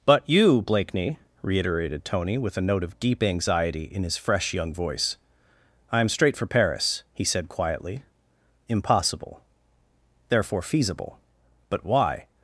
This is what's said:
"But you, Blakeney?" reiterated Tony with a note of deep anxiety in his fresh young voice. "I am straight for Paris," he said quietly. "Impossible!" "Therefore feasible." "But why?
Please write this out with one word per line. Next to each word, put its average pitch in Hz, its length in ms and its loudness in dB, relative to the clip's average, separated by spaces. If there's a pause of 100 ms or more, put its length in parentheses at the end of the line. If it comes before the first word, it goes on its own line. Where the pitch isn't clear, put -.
"But 143 220 6
you, 156 340 6
Blakeney?" 101 560 -2 (240)
reiterated 85 600 -2
Tony 95 340 -2
with 117 200 -4
a - 40 -2
note 95 220 0
of 87 160 -10
deep 120 220 0
anxiety 85 640 0
in 95 200 -6
his 85 140 -4
fresh - 360 -2
young 82 200 -4
voice. 78 440 -6 (760)
"I 117 80 2
am 113 80 2
straight 143 280 2
for 110 100 -4
Paris," 87 680 0
he 95 100 -4
said 85 240 -2
quietly. 90 560 -4 (640)
"Impossible!" - 760 0 (880)
"Therefore 104 320 2
feasible." 95 580 -2 (500)
"But - 160 -4
why? 98 400 0 (180)